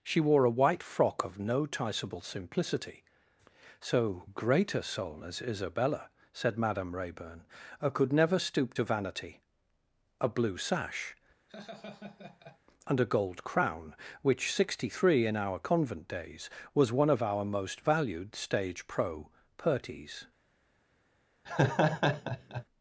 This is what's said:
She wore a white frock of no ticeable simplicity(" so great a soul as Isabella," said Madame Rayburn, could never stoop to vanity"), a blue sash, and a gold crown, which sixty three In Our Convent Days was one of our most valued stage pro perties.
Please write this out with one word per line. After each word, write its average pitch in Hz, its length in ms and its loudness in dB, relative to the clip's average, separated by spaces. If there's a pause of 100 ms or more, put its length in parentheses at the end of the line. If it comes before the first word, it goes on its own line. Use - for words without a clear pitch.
She - 160 0
wore 147 260 8
a 120 40 8
white 135 340 4
frock - 400 2
of 95 160 -8
no 120 260 0
ticeable 113 560 -4
simplicity(" - 800 -4 (760)
so 107 540 0
great 139 420 2
a 127 80 0
soul 80 400 -6
as 87 180 -10
Isabella," 110 680 -2 (240)
said 110 240 -2
Madame 95 380 -2
Rayburn, 85 500 -10 (480)
could 131 180 2
never 160 280 6
stoop - 340 -2
to 120 120 0
vanity"), 95 560 -4 (800)
a - 80 2
blue 107 280 0
sash, - 580 -4 (1700)
and 135 120 2
a 123 60 4
gold 98 380 -2
crown, 82 520 -2 (260)
which - 320 2
sixty - 360 0
three 147 360 4
In 107 120 0
Our 98 220 -2
Convent 120 480 0
Days 82 420 -10 (260)
was 135 160 6
one 147 180 4
of 123 140 4
our 104 220 0
most 101 360 -4
valued 110 540 0
stage 95 520 -2
pro 78 440 -4 (260)
perties. 76 680 -4 (2500)